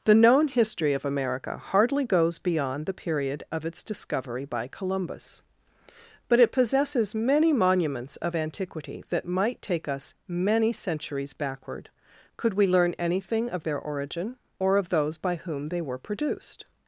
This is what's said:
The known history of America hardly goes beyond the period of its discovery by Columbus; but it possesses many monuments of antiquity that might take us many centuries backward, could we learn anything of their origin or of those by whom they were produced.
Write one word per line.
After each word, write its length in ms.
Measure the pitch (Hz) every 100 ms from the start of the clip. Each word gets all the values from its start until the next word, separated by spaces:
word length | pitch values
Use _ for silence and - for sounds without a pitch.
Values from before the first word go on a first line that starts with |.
The 100 | -
known 320 | 214 226 269 311
history 460 | 247 214 - 151
of 120 | 139
America 520 | 143 139 131 131 - -
hardly 480 | - 196 240 285
goes 340 | 262 180 165 170
beyond 480 | 185 160 135 139 160
the 120 | 185
period 440 | - 156 139 147 -
of 160 | 160 160
its 160 | -
discovery 640 | - 208 - 143 127 123
by 220 | 139 120 127
Columbus; 760 | - 185 190 160 - - - _ _ _ _ - - - - _
but 120 | 233
it 120 | 233
possesses 640 | - 247 269 285 254 208
many 400 | 220 233 294 330
monuments 640 | 269 185 185 156 131 127
of 200 | - 170
antiquity 720 | 160 156 - 185 165 143 113 -
that 180 | 175 -
might 340 | 180 214 254
take 260 | - 170 156
us 280 | 139 - - -
many 460 | 175 190 226 220
centuries 600 | - - 156 - 139 139
backward, 560 | - 139 135 - 131 - _ _ - _
could 200 | - 233
we 100 | 190
learn 300 | 196 180 175 -
anything 540 | 170 185 - 226 240
of 100 | 175
their 160 | 160 147
origin 600 | - 143 143 165 208 254 _ _
or 200 | 190 196
of 120 | 180
those 280 | 170 147 160
by 180 | 180
whom 320 | 175 180 143 147
they 140 | 175
were 180 | 151 127
produced. 680 | - 202 294 - - - - _